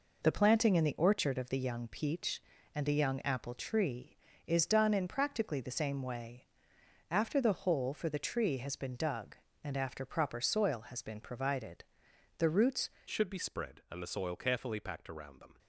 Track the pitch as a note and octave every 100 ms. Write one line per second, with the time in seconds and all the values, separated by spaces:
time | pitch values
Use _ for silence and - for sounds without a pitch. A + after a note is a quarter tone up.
0 | _ _ E3 - G#3 A3 A3 F3+ D#3 -
1 | F3+ G#3 D3 C3 B2 C3+ B2+ A#2+ A#2+ -
2 | D3 D3+ - - _ - _ D3+ C#3+ D3
3 | C#3 C3 C#3+ C3 - B2 - A3 F3 B2
4 | - _ _ - - E3+ - G#3+ G#3+ G#3
5 | F3+ - C#4+ - G#3+ C#3+ B2+ - D3 C#3
6 | B2+ A#2+ A#2 A#2+ _ _ _ _ _ _
7 | _ F3+ A3+ C#4+ A#3+ F3 G3 D3+ B2+ D3
8 | E3 C#3+ - A#3+ G#3+ C3+ B2 - C3 B2
9 | D#3+ A#2 - - _ _ D3 C3+ C3+ -
10 | C3+ - D3+ A#2+ - G#3+ G3+ A#2 G#2+ B2
11 | - G#2+ - A#2+ C3+ C#3 G#2+ F2 - _
12 | _ _ _ - E3 E3 B3 - - _
13 | - - F#3+ F3 - - C#2+ - _ F2+
14 | F2 G#2 F2+ F2 B2+ B2 B2 G#2+ G2 E2
15 | - D#2 D2 C2+ - -